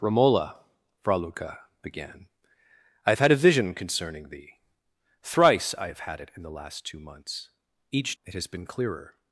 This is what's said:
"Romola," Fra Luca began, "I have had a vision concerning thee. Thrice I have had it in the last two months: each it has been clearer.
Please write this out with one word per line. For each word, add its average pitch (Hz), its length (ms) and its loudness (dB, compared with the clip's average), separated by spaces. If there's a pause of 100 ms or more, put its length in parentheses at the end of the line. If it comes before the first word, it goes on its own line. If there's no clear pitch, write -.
"Romola," 107 600 4 (400)
Fra 101 120 2
Luca 85 440 -6 (240)
began, 78 440 -14 (760)
"I 107 60 4
have 110 80 2
had 143 120 6
a 147 40 8
vision 135 400 4
concerning 80 540 -8
thee. 73 300 -18 (640)
Thrice 156 540 4
I 92 140 -8
have 85 120 -14
had 80 220 -10
it 71 160 -18
in 90 40 -14
the 80 80 -12
last 76 360 -14
two 78 160 -14
months: 76 480 -16 (420)
each 98 320 -4
it 95 100 -18
has 90 140 -8
been 87 180 -12
clearer. 107 520 -8 (140)